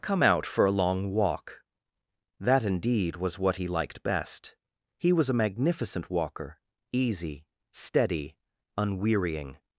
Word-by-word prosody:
Come 195 -3 +1
out 85 -4 +5
for - - +3
a 95 - +4
long 95 0 0
walk." 100 -4 -1 0.8
That 130 -1 +3
indeed 95 -2 0
was 90 0 -3
what 95 -1 +1
he 90 -1 -4
liked 80 -3 -3
best. - - -2 0.4
He 175 - +3
was 160 -6 +4
a 125 -3 +2
magnificent 110 - 0
walker, 85 -5 -4 0.3
easy, 85 - -1 0.3
steady, 75 0 0 0.4
unwearying. 95 -8 -1
95 Hz, 130 wpm, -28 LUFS, 85-115 Hz, 0.8 s, out